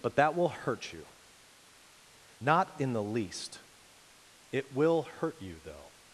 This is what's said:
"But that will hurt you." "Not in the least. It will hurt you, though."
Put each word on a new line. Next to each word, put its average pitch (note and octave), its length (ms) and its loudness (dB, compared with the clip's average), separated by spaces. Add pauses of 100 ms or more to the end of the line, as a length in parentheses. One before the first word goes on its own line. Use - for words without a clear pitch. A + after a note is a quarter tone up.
"But A#2 140 -2
that D3+ 200 6
will F3 140 2
hurt - 440 -6
you." D#2+ 140 -14 (1300)
"Not D#3 420 4
in C3 120 0
the A2 100 0
least. G#2 580 -6 (880)
It C3 220 -4
will D#3 300 4
hurt - 400 -6
you, F2 180 -12
though." D2+ 320 -16 (220)